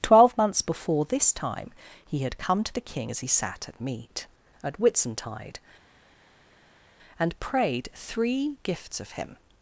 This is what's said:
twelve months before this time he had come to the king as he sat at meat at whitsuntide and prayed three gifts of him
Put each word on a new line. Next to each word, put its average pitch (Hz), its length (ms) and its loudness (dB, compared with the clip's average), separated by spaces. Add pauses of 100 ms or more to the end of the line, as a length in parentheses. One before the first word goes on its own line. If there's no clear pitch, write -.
twelve 233 340 10
months 214 280 0
before 156 420 -2
this - 260 2
time - 400 -8 (320)
he - 160 -4
had 131 200 -4
come 196 260 0
to - 80 -8
the - 80 -4
king 120 320 -8
as - 120 -6
he 143 60 -8
sat - 400 -2
at - 140 -16
meat 120 460 -8 (360)
at 147 140 -6
whitsuntide 120 840 -2 (1600)
and 170 220 -2
prayed 156 520 -2
three 269 680 -4
gifts - 380 -6
of 98 120 -14
him - 240 -10 (260)